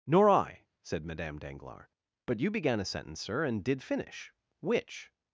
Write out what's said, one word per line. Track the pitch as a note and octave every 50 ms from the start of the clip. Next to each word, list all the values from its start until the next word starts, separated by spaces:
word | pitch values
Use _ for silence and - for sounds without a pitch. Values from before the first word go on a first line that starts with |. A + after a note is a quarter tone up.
| _
"Nor | - D3 F#3+ G#3 G#3
I," | G3 D3+ E2 - F2+ - _ _ _ _
said | _ - - E2 D2+
Madame | E2 D#2+ D#2+ E2+ D#2 D2 D2
Danglars; | D2 C#2+ C#2 C#2+ C#2 C2 G#1+ - - _ _ _ _ _ _ _ _
"but | - B2 G#2
you | E3+ G#3+
began | G#3 A3+ D3+ C#3 A#2+ G#2+
a | F#2+
sentence, | - - E2 - - D#2+ -
sir, | - - G2+ C#3 E3
and | C3+ A#2 G#2 F2+
did | B2+ C#3 C3+
finish." | - - C#4+ B3+ - - - - - - _ _ _ _ _ _
"Which?" | - F3 A#3+ - - - - - - - _ _ _ _